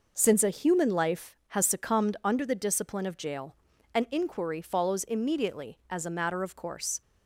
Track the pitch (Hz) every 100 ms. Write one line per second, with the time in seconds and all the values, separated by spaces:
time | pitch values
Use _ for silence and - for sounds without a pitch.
0 | _ - - 214 202 - 302 359 277 180
1 | 165 180 - _ _ 202 185 190 - 220
2 | 208 - 202 254 269 220 202 - 175 202
3 | 190 170 151 143 139 - _ _ _ 233
4 | 240 302 349 - 170 160 - 185 180 196
5 | - 226 247 311 202 - 123 - _ 180
6 | 165 170 170 180 190 - 170 139 - -
7 | _ _